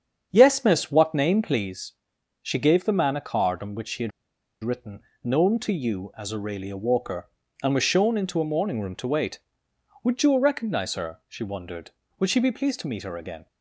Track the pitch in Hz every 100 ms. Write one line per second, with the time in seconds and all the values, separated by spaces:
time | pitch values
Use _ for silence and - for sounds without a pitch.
0 | _ _ _ 202 269 - 226 165 - 147
1 | 156 147 147 208 - 127 98 92 - _
2 | _ _ _ _ - 131 143 175 196 196
3 | 143 143 - 113 92 87 101 104 110 -
4 | 117 - _ _ _ _ 113 123 107 101
5 | _ _ 120 135 185 226 - 180 123 95
6 | 95 - 101 107 101 101 98 98 113 123
7 | - 90 - _ _ _ 139 135 - 185
8 | 214 220 190 170 156 151 208 117 98 92
9 | 123 151 107 - _ _ _ _ _ -
10 | 240 254 294 262 277 277 226 135 92 -
11 | 82 82 _ - 104 98 87 85 - _
12 | _ _ 190 254 254 - 277 - 151 107
13 | 95 87 85 82 - _